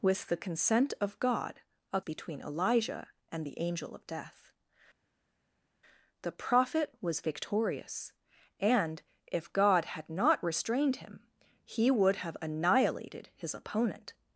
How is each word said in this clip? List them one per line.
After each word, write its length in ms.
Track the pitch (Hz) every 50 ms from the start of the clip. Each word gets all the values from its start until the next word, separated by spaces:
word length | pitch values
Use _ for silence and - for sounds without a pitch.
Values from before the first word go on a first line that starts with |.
With 280 | - 190 190 - - -
the 80 | 175
consent 580 | 170 - 190 165 - - - 220 233 269 277 - _
of 200 | 208 202 - _
God, 420 | - 254 233 156 - - - - _ _ _ _ _ _ -
a 80 | 190
between 420 | - - 156 - - - 151 139
Elijah 680 | 156 151 147 160 180 208 247 233 214 - 90 76 - - _ _ _ _
and 140 | - 165 156
the 160 | 147 - -
Angel 340 | 170 175 175 165 - - -
of 140 | - _
Death. 460 | - 165 156 - 156 - - _ - _ _ _ _ _ _ _ - _ _ _ _ _ _ _ _ _ _ _ _ _ _ _ _ _ _ _ _ _ _ _ _ _ _
The 100 | - 175
prophet 600 | - - - - 247 247 254 - - 311 320 - _ _
was 200 | - 170 165 -
victorious, 920 | - - - - - - 208 214 226 196 151 - - - - - - - _ _ _ _ _ _ _ _ _ _
and, 440 | 190 214 254 220 170 156 160 160 _ _ _ _ _ -
if 220 | - 170 - -
God 320 | _ 196 202 208 190 175 160
had 240 | - - 160 - -
not 340 | 160 170 214 294 - -
restrained 540 | - 170 160 - - - 233 269 294 285 -
him, 300 | - - - - - _ _ _ _ _ _ _ _ _
he 280 | - - - 220 254
would 240 | 269 220 190 190 202
have 200 | - - 170 156 -
annihilated 880 | - 156 156 156 165 175 196 262 240 170 113 - - - - - - - _
his 180 | _ - 160 -
opponent. 600 | - _ - - 214 240 208 - - - - - _ _ _ _